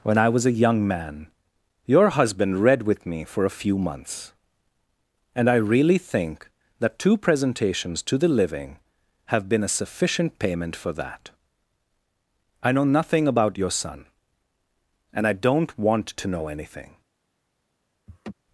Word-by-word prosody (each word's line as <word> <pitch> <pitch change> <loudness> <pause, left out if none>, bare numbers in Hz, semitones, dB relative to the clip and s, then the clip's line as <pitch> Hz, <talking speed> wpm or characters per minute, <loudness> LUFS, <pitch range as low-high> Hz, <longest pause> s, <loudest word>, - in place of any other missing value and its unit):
When 105 0 +1
I 110 +1 +5
was 125 +2 +2
a - - +5
young 115 -3 +2
man 80 -5 -6 0.6
your - - +6
husband 100 -3 0
read 130 -1 +5
with 105 -1 -2
me 85 -3 -7
for 100 - -3
a 95 - -2
few 100 -1 -1
months; 85 -7 -7 1.0
and 120 0 +3
I 125 - +5
really 125 - +4
think 85 - -5 0.3
that - - -2
two 205 +5 +4
presentations 125 - -1
to 130 - -1
the 175 +6 +2
living 70 - -1 0.5
have 105 -4 -2
been 110 -2 +1
a 100 - 0
sufficient 175 -2 -2
payment 85 -5 -4
for - - -7
that. - - -11 1.3
I 120 - +3
know 135 +2 +2
nothing 155 +2 +2
about 110 -7 +1
your 90 -2 -2
son, - - -4 1.1
and 105 +1 -1
I 105 - +3
don't 130 - 0
want 110 0 +1
to 100 - -7
know 85 -4 -5
anything. 75 0 -13
110 Hz, 145 wpm, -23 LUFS, 95-130 Hz, 1.3 s, your